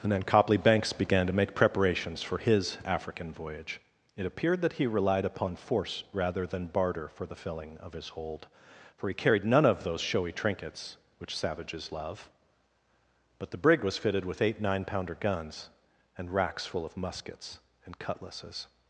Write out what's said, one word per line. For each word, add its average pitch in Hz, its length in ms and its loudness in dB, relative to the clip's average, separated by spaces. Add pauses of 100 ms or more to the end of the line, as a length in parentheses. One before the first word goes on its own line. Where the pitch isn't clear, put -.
And 104 80 2
then 95 120 2
Copley 104 340 6
Banks 110 360 4
began 95 340 4
to 90 60 0
make 98 200 2
preparations 90 680 2
for 90 160 -4
his 101 480 2
African 85 480 -4
voyage. 78 480 -10 (360)
It 98 80 -4
appeared 170 360 0
that 170 120 0
he 143 140 0
relied 98 380 2
upon 92 320 -4
force - 560 -2
rather 90 340 0
than 90 200 -4
barter 85 420 -2
for - 180 -10
the 85 80 -12
filling 78 440 -8
of 90 140 -14
his 80 160 -12
hold, 80 380 -10 (500)
for 101 120 -4
he 92 60 -2
carried 107 300 4
none 131 200 6
of 107 180 6
those 82 180 -2
showy 90 300 0
trinkets - 680 -4 (220)
which - 180 -10
savages 80 540 -6
love, 80 400 -8 (1080)
but 98 120 -10
the - 60 -8
brig 143 260 4
was 95 140 -2
fitted 98 280 0
with 90 160 -4
eight 107 200 2
nine 98 240 0
pounder 92 320 -4
guns, 82 540 -4 (460)
and 87 180 -8
racks 95 320 -2
full 85 200 -6
of 78 120 -12
muskets - 640 -10 (240)
and 87 140 -18
cutlasses. - 680 -10 (220)